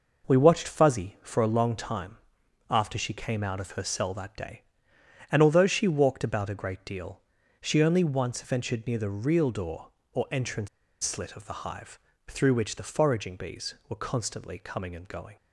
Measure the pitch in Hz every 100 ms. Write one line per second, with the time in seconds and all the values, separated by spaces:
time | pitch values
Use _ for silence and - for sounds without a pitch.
0 | _ _ - 131 151 165 - - 156 110
1 | 92 - - - 110 113 117 113 - 110
2 | - - _ _ _ _ _ 117 104 104
3 | - 107 - 110 101 95 95 - 98 -
4 | 98 98 95 - - - _ _ _ _
5 | _ - - 147 156 165 190 - 202 147
6 | 135 - 120 110 101 101 98 95 - 95
7 | 90 95 _ _ _ _ - 151 156 180
8 | 165 135 123 - - 127 - 117 120 117
9 | 104 101 127 170 143 107 85 78 - _
10 | _ 135 - 135 123 - 101 _ _ _
11 | - - 87 - - 87 90 82 - -
12 | _ _ - - 139 120 107 - - -
13 | 156 113 95 92 90 - - - _ 107
14 | - 127 - - - 92 - - 92 87
15 | 92 90 101 104 _